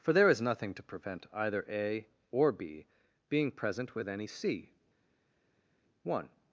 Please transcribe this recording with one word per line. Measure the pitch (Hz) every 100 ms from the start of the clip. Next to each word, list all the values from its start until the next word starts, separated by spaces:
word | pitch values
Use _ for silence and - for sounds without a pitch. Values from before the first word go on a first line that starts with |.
For | -
there | 165 202
is | 110
nothing | 120 117 107
to | -
prevent | - 92 101 92 -
either | 107 107 101 -
A | 104 104 110 107 _ _
or | 123 147
B | 101 82 78 - _ _ _ _
being | 151 143
present | - 107 98 127
with | 117 101
any | 98
C, | 107 - 208 101 - _ _ _ _ _ _ _ _ _ _ _ _ _
one. | 175 135 69 _ _